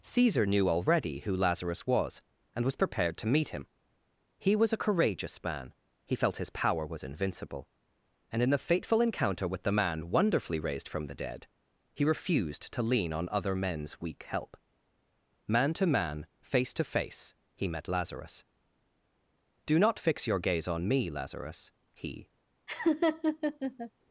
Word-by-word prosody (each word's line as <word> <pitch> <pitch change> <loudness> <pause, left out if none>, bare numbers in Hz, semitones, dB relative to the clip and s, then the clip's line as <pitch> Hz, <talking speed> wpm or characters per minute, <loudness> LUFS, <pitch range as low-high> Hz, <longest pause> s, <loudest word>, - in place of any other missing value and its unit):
Caesar 235 - +5
knew 100 -1 +3
already 95 - +2
who 100 -4 -2
Lazarus 90 -2 +1
was, - - +1 0.3
and 120 +1 -1
was 135 +1 +2
prepared 85 - 0
to - - -3
meet 150 +6 +3
him. 70 - -8 0.7
He 200 +2 +4
was 225 +1 +4
a 225 - 0
courageous 170 - +1
man; 70 -7 -5 0.3
he - - -1
felt - - 0
his - - -2
power 80 -1 0
was - - -7
invincible, 85 +8 -4 0.6
and 115 +1 0
in 125 - +4
the 140 -1 +2
fateful 185 +6 +3
encounter 100 - +1
with 90 0 -5
the 100 - 0
man 85 -5 0
"wonderfully 165 - +2
raised 70 -3 -4
from 75 - -4
the 70 0 -10
dead" - - -7 0.5
he 145 - +1
refused 150 - 0
to 125 - -1
lean 110 -8 +1
on 85 +3 -3
other 100 -2 0
men's 85 -5 -3
weak 85 -3 -7
help. - - -6 0.9
Man 120 +8 +3
to 190 - +2
man, 85 - +1 0.2
face 125 0 +2
to - - +1
face, - - -2 0.2
he 100 - -2
met 80 -2 -6
Lazarus. 90 -1 -2 1.2
"Do 155 - +5
not 215 +6 +5
fix 160 -3 +2
your 105 -5 +1
gaze 85 -1 0
on 85 +1 -2
me, 135 +4 +2
Lazarus," - - -4 0.2
he - - -10
95 Hz, 155 wpm, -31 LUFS, -, 1.2 s, Caesar